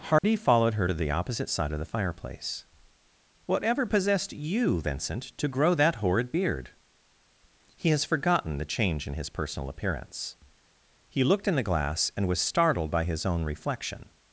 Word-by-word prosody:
Hardy 180 +8 +4
followed 115 - +4
her 100 -4 +1
to 95 - +1
the 80 -3 -2
opposite 90 +10 -2
side 75 -2 -1
of 75 - -3
the 80 - -4
fireplace. 90 -5 -5 0.8
"Whatever 240 +4 +1
possessed 200 -3 +1
you, 155 - 0
Vincent, 80 - -4
to 145 - -1
grow 150 +7 +3
that 160 +2 +4
horrid 105 +4 +1
beard?" 185 +4 -1 1.1
He 170 - +1
has 150 -1 +3
forgotten 165 - +1
the 75 - -3
change 80 -3 -1
in 70 - -6
his - - -5
personal 75 -2 -5
appearance. - - -5 0.7
He 135 - +1
looked 195 +8 +3
in 195 - +3
the 130 - +2
glass 80 -5 +1
and 100 -1 0
was 90 0 +1
startled 155 - +3
by 85 -1 +2
his 80 -2 -3
own 85 -3 0
reflection. 75 0 -5
110 Hz, 170 wpm, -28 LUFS, -, 1.1 s, Hardy